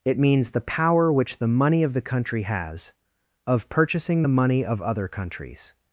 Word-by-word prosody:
It 130 -1 0
means 140 -4 +3
the 120 - -2
power 165 +6 +2
which 135 -4 0
the 115 - -2
money 145 +7 +3
of 145 -5 -1
the 130 - -1
country 120 -3 -3
has 90 -5 -6 0.5
of 125 -4 -1
purchasing 165 +1 +1
the 155 - +2
money 130 0 +2
of 115 -2 -4
other 110 -4 -3
countries. 90 -11 -11
130 Hz, 180 wpm, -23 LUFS, 115-150 Hz, 0.5 s, means